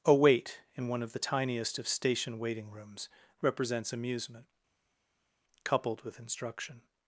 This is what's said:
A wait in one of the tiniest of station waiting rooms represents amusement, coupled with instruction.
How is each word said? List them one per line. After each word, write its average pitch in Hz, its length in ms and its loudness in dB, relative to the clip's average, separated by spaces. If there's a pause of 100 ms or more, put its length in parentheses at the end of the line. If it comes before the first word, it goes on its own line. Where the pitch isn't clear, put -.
A 147 120 10
wait 139 460 6 (120)
in 127 140 -4
one 120 160 -2
of 113 100 -8
the 120 60 -6
tiniest 123 600 -2
of 117 80 -8
station 120 540 -2
waiting 110 320 -4
rooms 104 380 -14 (320)
represents 120 500 0
amusement, 120 540 -6 (1200)
coupled 120 380 -2
with 117 180 -12
instruction. 117 640 -10 (240)